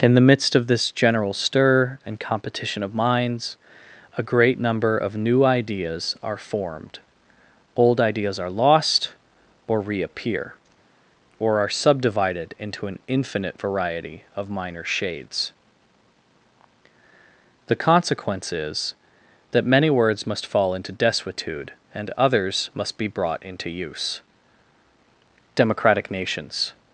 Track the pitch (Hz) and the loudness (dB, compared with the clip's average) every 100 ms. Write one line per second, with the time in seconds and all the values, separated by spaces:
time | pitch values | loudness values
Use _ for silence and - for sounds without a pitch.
0 | 120 123 127 139 - 135 120 120 - - | 8 8 8 6 4 2 2 0 0 2
1 | 120 113 101 98 - 135 135 131 127 135 | 2 4 -2 -4 -2 2 4 4 0 -6
2 | - 107 - 110 110 - - - 101 110 | -12 -10 -6 -4 -4 -8 -8 -6 -4 0
3 | 120 123 120 120 - - _ - - - | 2 2 0 -4 -8 -14 _ -20 -20 -20
4 | - - 117 123 120 - 117 113 113 110 | -10 -8 0 4 4 4 -2 0 0 0
5 | 98 107 110 127 135 127 110 101 85 82 | -2 -2 2 4 4 2 -2 -4 -4 -4
6 | - - 113 104 - 107 90 78 - - | -8 -8 -8 -8 -6 -6 -6 -10 -14 -20
7 | _ _ _ _ _ _ _ - 120 120 | _ _ _ _ _ _ _ 4 4 4
8 | 113 107 101 95 90 98 131 156 - - | 2 0 -4 -4 -6 2 4 4 4 -2
9 | - - _ _ _ _ - 110 101 101 | -4 -12 _ _ _ _ -2 -2 0 -4
10 | 82 - 120 95 - - _ _ _ _ | -4 -4 -4 -4 -6 -14 _ _ _ _
11 | _ _ _ _ 110 107 101 - 151 139 | _ _ _ _ 0 2 0 2 2 4
12 | 123 104 95 87 80 - 104 - 101 92 | 2 2 0 -2 -8 -10 -10 -8 -8 -8
13 | - 131 135 101 92 - 101 98 90 85 | -2 -2 -2 -4 -4 -4 -4 -2 -2 -4
14 | 82 78 _ - 101 98 90 85 - - | -8 -14 _ -10 -6 -6 -6 -8 -6 -4
15 | 95 78 64 - - _ _ _ _ _ | -4 -6 -10 -8 -8 _ _ _ _ _
16 | _ _ _ _ _ _ _ _ _ _ | _ _ _ _ _ _ _ _ _ _
17 | _ _ _ _ _ _ - 117 - 170 | _ _ _ _ _ _ -2 0 4 4
18 | - 123 - 98 - 85 76 - - - | 4 -4 -4 -6 -6 -6 -4 -6 -8 -12
19 | _ _ _ _ _ 123 117 135 156 131 | _ _ _ _ _ 0 4 4 4 4
20 | 113 107 - 104 - 104 95 92 90 92 | 2 0 -4 -6 -2 0 2 -2 -8 0
21 | 117 - - - - 73 71 - _ 104 | 0 0 -6 -8 -8 -8 -12 -18 _ -12
22 | 107 - 131 120 95 - - 101 101 - | -8 0 2 2 0 -4 -6 -6 -8 -4
23 | 107 101 85 80 92 92 85 85 82 76 | -6 -2 -4 -4 -10 -10 -8 -8 -10 -8
24 | - - _ _ _ _ _ _ _ _ | -8 -8 _ _ _ _ _ _ _ _
25 | _ _ _ _ _ - 113 107 113 101 | _ _ _ _ _ 2 2 4 4 4
26 | - 95 92 - 73 - - - _ | 0 -6 -6 -6 -8 -8 -8 -8 _